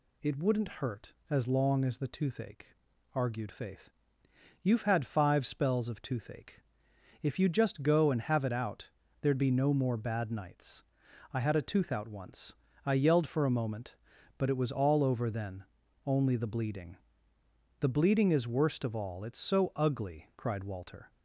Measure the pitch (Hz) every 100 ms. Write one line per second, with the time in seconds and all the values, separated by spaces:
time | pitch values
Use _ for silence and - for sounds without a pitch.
0 | _ _ 147 139 180 220 202 - 127 101
1 | - _ _ 143 123 131 135 135 131 120
2 | 131 - 143 - 104 - - _ _ _
3 | _ 131 123 110 107 - 107 95 - _
4 | _ _ _ _ - _ 180 226 208 180
5 | 127 - 147 147 127 - 139 127 117 113
6 | - 120 - - - - _ _ _ _
7 | _ _ 147 - 185 165 226 - 139 151
8 | 156 123 - 156 131 120 113 95 - _
9 | _ _ 147 135 135 127 139 143 127 117
10 | 110 113 110 110 92 - - - _ _
11 | _ - - 131 135 151 143 202 180 113
12 | 107 104 95 - - - _ _ - 135
13 | 147 175 156 156 139 120 113 107 127 _
14 | _ _ - _ 131 131 123 - 143 151
15 | 139 117 120 110 101 95 - _ _ _
16 | - 135 135 123 110 117 110 95 87 92
17 | _ _ _ _ _ _ _ _ 139 123
18 | 175 214 202 151 120 120 156 - 127 110
19 | 98 90 107 - - 196 190 - 151 127
20 | 98 80 - - 127 101 98 95 87 92
21 | - _